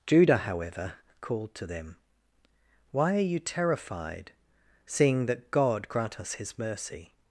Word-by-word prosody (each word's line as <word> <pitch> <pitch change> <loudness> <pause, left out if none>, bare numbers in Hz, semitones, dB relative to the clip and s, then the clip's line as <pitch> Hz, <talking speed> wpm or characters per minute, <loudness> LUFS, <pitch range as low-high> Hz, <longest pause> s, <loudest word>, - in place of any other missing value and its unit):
Judah, 160 -1 +9
however, 85 -3 -5 0.3
called 110 -2 -5
to - - -8
them, 85 -1 -10 0.9
"Why 155 +8 +3
are - - +3
you 180 -4 +1
terrified, 170 -2 -3 0.5
seeing 135 -4 +4
that 120 0 -3
God 125 -8 +3
grant 115 -2 -3
us - - -5
His 105 -2 -9
mercy?" 110 -3 -7
120 Hz, 130 wpm, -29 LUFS, 105-150 Hz, 0.9 s, Judah